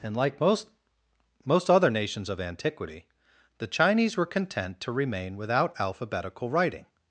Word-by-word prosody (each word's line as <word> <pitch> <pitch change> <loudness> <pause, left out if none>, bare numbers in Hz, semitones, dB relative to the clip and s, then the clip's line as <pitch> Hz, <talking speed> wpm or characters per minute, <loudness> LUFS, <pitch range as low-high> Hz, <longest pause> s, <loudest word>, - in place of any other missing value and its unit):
And 110 -1 -6
like 140 +3 0
most 215 +6 +2 0.7
most 180 0 +2
other 180 0 +8
nations 105 -2 -3
of 100 - -5
antiquity, 85 - -6 0.5
the - - -7
Chinese 220 +1 +4
were 175 -2 +1
content 175 - -4
to 125 - -5
remain 110 -8 -3
without 120 +10 0
alphabetical 95 -1 -5
writing. - - 0
120 Hz, 145 wpm, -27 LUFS, -, 0.7 s, other